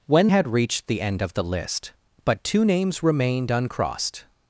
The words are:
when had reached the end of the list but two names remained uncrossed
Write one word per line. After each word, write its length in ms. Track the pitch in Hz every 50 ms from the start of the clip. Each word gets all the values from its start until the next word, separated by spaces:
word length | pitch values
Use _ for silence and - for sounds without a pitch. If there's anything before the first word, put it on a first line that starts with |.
| _
when 220 | - 147 165 196
had 220 | 220 190 196 175
reached 400 | 123 110 120 120 117 - - _
the 120 | - 117 98
end 220 | 101 104 98 92
of 120 | 101 90 -
the 100 | - 87
list 480 | 87 92 87 85 - - - - - _ _ _ _ _ _ _
but 180 | 135 117 - _
two 220 | - - 208 220
names 380 | 214 180 180 190 190 170 - -
remained 480 | 160 151 143 127 127 127 127 127 113
uncrossed 760 | 120 120 127 127 - - 101 69 58 - - - - - - _ _ _ _